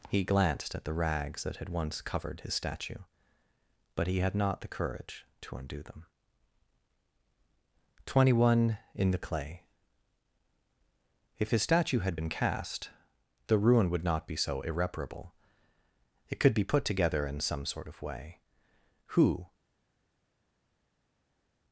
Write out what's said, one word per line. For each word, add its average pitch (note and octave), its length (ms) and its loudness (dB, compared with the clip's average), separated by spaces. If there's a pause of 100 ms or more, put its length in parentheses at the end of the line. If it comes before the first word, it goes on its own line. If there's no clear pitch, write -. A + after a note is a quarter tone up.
He G2 140 2
glanced F#2 520 0
at - 100 -10
the D#2 80 -4
rags D#2 500 -2
that D#2 140 -6
had F2+ 120 -8
once E2+ 320 -4
covered - 400 -6
his - 160 -8
statue, - 440 -6 (960)
but - 120 0
he F#2 120 0
had F#2+ 160 0
not G2+ 260 0
the - 80 -12
courage - 580 -8 (160)
to - 140 -10
undo C#2 260 -10
them. - 240 -16 (2000)
Twenty A#2+ 500 6
one A#2 240 4 (160)
IN G2 160 2
THE F#2 80 0
CLAY. D#2 460 -6 (1700)
If - 140 -2
his A2+ 120 2
statue E3 360 2
had F2+ 180 0
been E2 140 -2
cast - 600 -4 (580)
the A2 100 6
ruin G#2+ 320 6
would E2 120 0
not E2 240 -2
be D#2+ 80 -8
so C#2 280 -4
irreparable. D#2 680 -4 (960)
It - 120 -8
could C3 120 6
be G#2 120 2
put - 200 0
together E2 440 0
in C#2+ 140 -6
some C#2 260 -4
sort - 200 -8
of - 140 -16
way. D2 380 -10 (680)
Who F#2 400 4 (2250)